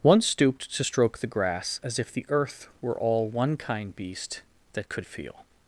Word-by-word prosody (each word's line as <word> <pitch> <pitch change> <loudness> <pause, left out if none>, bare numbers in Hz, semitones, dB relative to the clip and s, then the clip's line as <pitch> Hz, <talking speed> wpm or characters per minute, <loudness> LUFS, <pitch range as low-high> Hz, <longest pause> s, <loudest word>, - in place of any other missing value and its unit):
One 175 +9 +10
stooped 135 - +3
to 140 - +1
stroke 120 -3 +3
the 130 - -3
grass, 95 -6 -1
as 125 -3 -3
if 120 - -3
the 125 - -4
earth 145 -1 0
were 120 -1 -2
all 115 -1 +2
one 125 +7 +1
kind 105 -7 -5
beast 95 -3 -7 0.3
that - - -5
could - - -6
feel. - - -12
120 Hz, 190 wpm, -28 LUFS, 110-135 Hz, 0.3 s, One